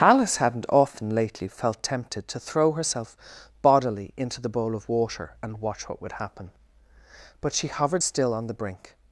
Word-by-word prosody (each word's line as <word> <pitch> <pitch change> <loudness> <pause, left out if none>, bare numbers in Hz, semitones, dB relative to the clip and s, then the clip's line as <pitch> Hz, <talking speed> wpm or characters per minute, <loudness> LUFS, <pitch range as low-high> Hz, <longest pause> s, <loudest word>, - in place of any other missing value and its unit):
Alice 235 +2 +8
hadn't 120 -1 +1
often 140 -6 +4
lately 110 -4 -1
felt 110 +2 -3
tempted 120 -6 -4
to 125 - -6
throw 155 +5 +3
herself 155 -8 -2 0.5
bodily 120 - +5
into 130 -1 -5
the 120 - -3
bowl 115 0 -2
of 110 0 -10
water 115 -1 -1
and 110 -1 -9
watch 110 -1 -5
what - - -10
would - - -10
happen. - - -10 0.9
But - - -3
she - - +1
hovered 155 +5 +1
still 135 -6 +2
on 115 +1 -3
the 115 - -6
brink. 100 -4 -10
115 Hz, 180 wpm, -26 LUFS, 110-140 Hz, 0.9 s, Alice